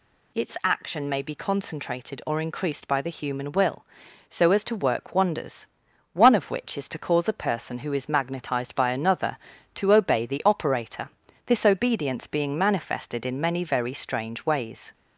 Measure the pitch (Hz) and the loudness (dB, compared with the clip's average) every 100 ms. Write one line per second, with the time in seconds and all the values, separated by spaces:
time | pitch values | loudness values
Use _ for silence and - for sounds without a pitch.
0 | _ _ _ 226 233 - 190 - - 156 | _ _ _ -6 -4 -4 -2 -2 -4 -4
1 | 143 139 139 151 - 196 - 151 - 127 | -2 -4 -4 -6 -2 -2 -2 -8 -6 -8
2 | - 135 - 156 160 - 175 147 - 139 | -8 -8 -4 -2 -2 -2 -4 -4 -2 -2
3 | 160 - 143 139 139 170 180 - _ - | -2 -6 -6 -4 -2 2 0 0 _ -20
4 | - - _ - 170 202 - 220 139 120 | -20 -20 _ 2 4 4 2 0 0 0
5 | - 185 190 151 - - - _ _ _ | -2 0 0 0 -6 -12 -14 _ _ _
6 | _ 170 240 214 - 120 - - - - | _ 8 8 8 2 -6 -6 -8 -6 -8
7 | - 170 165 - 143 117 - 123 143 139 | 2 2 2 -2 -2 -2 -4 -6 -2 -4
8 | - 147 127 135 - 123 123 - 123 127 | 0 -2 0 -8 -4 -4 -2 0 2 2
9 | 170 185 - - - - _ - 196 214 | 2 2 -2 -6 -20 -20 _ -2 4 6
10 | 196 117 117 143 202 208 151 127 113 - | 6 0 0 2 2 2 0 -2 -4 -10
11 | 117 _ _ _ - 240 214 196 247 226 | -10 _ _ _ -2 4 4 4 2 0
12 | 143 123 - 151 143 147 196 196 - 113 | -2 -4 -4 -4 -2 0 0 0 -2 -6
13 | - 120 127 131 165 175 170 131 120 131 | -4 -6 -4 -2 -2 -2 -2 -2 -2 -6
14 | - 120 113 117 - 151 113 113 - _ | -6 -4 -4 -4 -2 -2 -2 -10 -16 _
15 | _ | _